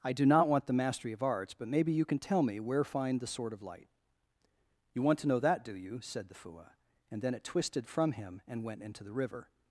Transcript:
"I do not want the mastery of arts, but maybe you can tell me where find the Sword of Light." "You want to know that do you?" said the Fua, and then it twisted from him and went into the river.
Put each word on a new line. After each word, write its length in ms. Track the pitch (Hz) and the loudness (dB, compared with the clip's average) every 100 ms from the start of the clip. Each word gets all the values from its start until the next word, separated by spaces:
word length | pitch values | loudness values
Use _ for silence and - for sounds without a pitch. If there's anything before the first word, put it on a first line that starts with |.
"I 100 | 131 | -2
do 120 | 131 | 4
not 220 | 139 156 165 | 8 8 8
want 180 | 143 | 4
the 80 | - | 2
mastery 380 | 127 131 - 117 | 0 0 -4 -8
of 100 | 110 | -4
arts, 320 | 131 107 98 | -2 -2 -4
but 140 | - 117 | -10 -2
maybe 260 | 147 165 | 0 2
you 120 | 160 | 2
can 120 | 156 143 | 2 0
tell 240 | - 196 | 2 2
me 180 | 131 101 | 2 0
where 240 | 110 135 | -2 0
find 360 | 139 139 131 127 | 0 -2 0 -2
the 80 | 120 | -4
Sword 260 | - 113 | -6 -6
of 80 | 104 | -8
Light." 260 | 98 85 - _ _ _ _ _ _ _ _ _ _ | -12 -14 -18 _ _ _ _ _ _ _ _ _ _
"You 100 | 123 | 0
want 160 | 139 151 | 2 2
to 80 | 147 | 2
know 120 | 127 | 4
that 240 | 147 180 | 4 2
do 120 | 113 | -2
you?" 260 | 95 92 123 | -10 -8 -10
said 260 | - 120 95 | -8 -10 -10
the 60 | |
Fua, 380 | 95 90 82 - _ _ _ _ | -14 -16 -16 -20 _ _ _ _
and 100 | 107 | -4
then 140 | 127 | -4
it 80 | 123 | -4
twisted 420 | - 180 165 139 | -2 -2 -2 -4
from 280 | 117 - 160 | -4 0 0
him 280 | 131 98 95 - | 0 -10 -14 -10
and 160 | 117 | -6
went 180 | 113 110 | -6 -8
into 220 | 107 104 | -12 -12
the 100 | 101 | -8
river. 380 | 120 127 127 - _ _ | -4 -4 -6 -14 _ _